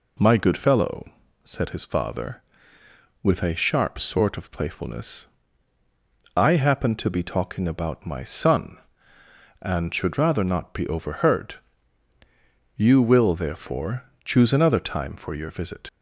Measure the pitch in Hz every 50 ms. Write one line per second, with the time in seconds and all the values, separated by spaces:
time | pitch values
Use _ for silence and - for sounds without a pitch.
0 | _ _ _ - 107 110 117 104 - 90 82 - - 139 139 113 - - - -
1 | - - _ _ _ _ _ _ _ - - - 90 - - - - - - 80
2 | 57 53 - - 58 - - - _ _ _ _ _ _ _ _ _ - - _
3 | _ _ _ _ - 101 90 - 92 87 82 - - - - 143 107 - - -
4 | - - - - 107 101 - - - - - - 76 73 - - 71 62 57 57
5 | - - - - - _ _ _ _ _ _ _ _ _ _ _ _ _ _ _
6 | _ _ _ _ _ _ _ 87 98 139 180 160 131 143 135 - - 117 110 -
7 | - - 92 90 87 - - 92 87 - - - 92 85 78 - 82 82 71 _
8 | - 90 73 65 69 - - - - 160 151 101 - - - - _ _ _ _
9 | _ _ _ _ - - - - - _ _ _ - - 92 85 85 85 - -
10 | - 90 - - 147 170 151 127 95 92 92 85 - _ _ - - - 78 82
11 | - - - - - 160 120 - - - - - _ _ _ _ _ _ _ _
12 | _ _ _ _ _ _ _ _ _ _ _ _ _ _ _ - 104 117 131 135
13 | 123 113 123 127 117 98 85 85 90 73 78 - - - 64 64 76 90 120 127
14 | - _ _ _ _ - - 123 120 113 131 139 165 160 131 90 - - - 80
15 | 69 69 - - - - 80 73 78 82 - - 85 - - - - - _ _